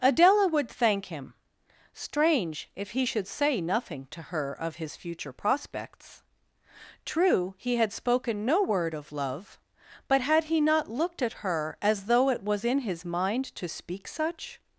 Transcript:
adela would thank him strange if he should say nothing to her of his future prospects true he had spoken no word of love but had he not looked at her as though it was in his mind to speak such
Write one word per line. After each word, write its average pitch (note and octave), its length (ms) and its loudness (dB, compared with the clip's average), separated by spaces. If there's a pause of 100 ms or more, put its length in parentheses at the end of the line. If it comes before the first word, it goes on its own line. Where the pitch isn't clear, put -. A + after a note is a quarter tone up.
adela F4 460 6
would D4+ 220 0
thank G3+ 360 0
him C#3 280 -10 (600)
strange C#4 800 0
if G3 160 -6
he B3+ 140 0
should G#3 220 -2
say C#4+ 340 0
nothing E3 500 -2
to E3+ 120 -12
her C#3+ 300 -2
of E3 240 -6
his D#3 200 -6
future - 360 -10
prospects - 920 -6 (800)
true A3 540 2
he B3 180 -2
had A3+ 160 2
spoken A#3+ 540 -2
no D#4+ 160 2
word F3+ 320 0
of D3 180 -10
love C#3+ 460 -4 (500)
but C4+ 140 4
had D#4 220 2
he D#4+ 160 0
not D#4 300 2
looked C#4+ 320 -2
at - 220 -4
her D#3+ 380 -2
as G3+ 220 0
though A#3+ 260 4
it B3 120 0
was G#3 220 -2
in B3+ 160 2
his G3 240 -4
mind F#3 400 0 (120)
to F3 120 -6
speak - 380 -8
such - 540 -6 (180)